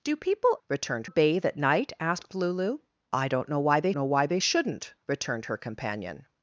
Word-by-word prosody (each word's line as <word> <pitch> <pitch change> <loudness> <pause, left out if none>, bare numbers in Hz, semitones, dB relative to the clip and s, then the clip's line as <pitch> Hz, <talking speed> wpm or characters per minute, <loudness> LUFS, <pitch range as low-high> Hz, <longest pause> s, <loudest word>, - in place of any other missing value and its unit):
"Do 300 0 0
people 415 +9 +2
returned 125 -5 -3
bathe 160 +5 +3
at - - 0
night?" 145 - +2
asked 170 +3 -3
Lulu. 185 +8 -1 0.3
"I 135 +1 +1
don't 130 0 -1
know 145 -1 0
why 145 +1 +5
they 185 +3 +1
know 140 -1 -1
why 140 +1 +3
they 180 +3 0
shouldn't," 335 - +1
returned 125 -5 -3
her 110 - -3
companion. 105 -6 -8
150 Hz, 185 wpm, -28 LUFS, 135-185 Hz, 0.3 s, why